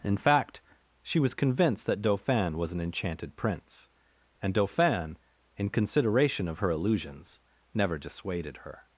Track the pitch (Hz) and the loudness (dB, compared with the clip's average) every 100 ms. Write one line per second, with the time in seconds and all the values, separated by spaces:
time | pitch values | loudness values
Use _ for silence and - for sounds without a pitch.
0 | 101 101 147 147 - - _ _ _ _ | -2 0 4 4 2 -12 _ _ _ _
1 | - 170 131 - 139 127 170 104 - 101 | -2 2 2 2 0 4 2 2 -2 0
2 | 107 101 - 123 92 80 85 87 85 - | 0 0 2 2 2 0 -2 -2 -4 -4
3 | 92 80 73 - 113 90 - - - _ | -4 -6 -10 -2 -2 -2 -8 -18 -18 _
4 | _ _ _ _ 98 101 98 - 170 101 | _ _ _ _ 0 2 0 2 2 2
5 | 78 - _ _ _ - 101 - 107 151 | -4 -10 _ _ _ -6 -2 0 2 2
6 | 117 113 143 - 87 80 95 80 98 110 | 2 2 2 0 -4 -2 -2 0 0 0
7 | 73 69 - - _ _ _ 110 98 80 | -2 -14 -18 -20 _ _ _ -2 0 -2
8 | 73 - 98 87 76 67 76 - _ | -6 -8 -6 -4 -6 -12 -16 -18 _